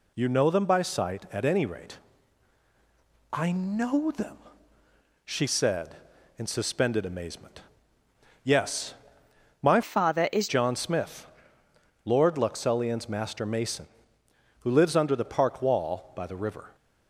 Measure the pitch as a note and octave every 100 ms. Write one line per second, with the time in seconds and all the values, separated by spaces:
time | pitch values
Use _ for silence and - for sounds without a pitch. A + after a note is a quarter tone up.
0 | _ - B2 B2+ D3 F#3+ F#3+ F#3 F3 -
1 | F2+ G2 - G2+ B2+ F#3+ A2+ D2 - -
2 | _ _ _ _ _ _ _ _ _ _
3 | _ _ _ - E3+ F3+ F#3 G#3 A#3+ C#4+
4 | D#4 - - - - - _ _ _ _
5 | _ _ - - C#3+ - B2 F#2 D#2 -
6 | - _ _ - A2+ - - - B2 A2
7 | F#2 F2+ E2+ - - - - _ _ _
8 | _ _ _ _ C3 C#3 G2+ - - -
9 | - _ _ _ _ _ C#3 G3+ - G#3
10 | E3+ D#3+ E3 G#3+ G3+ C3 B2 B2 - E3+
11 | - - - - _ _ _ _ _ _
12 | G#2+ B2 E3 D3+ A2+ - B2+ A#2+ A#2 A#2
13 | A2+ G#2 A2 - G#2+ A2+ A#2 - D#2+ _
14 | _ _ _ _ _ _ A#2+ B2+ E3+ E3
15 | D3+ C3 A2 - C3 - C3 A2+ D#2+ F2+
16 | - - F2+ F#2 G#2+ - - _ _ _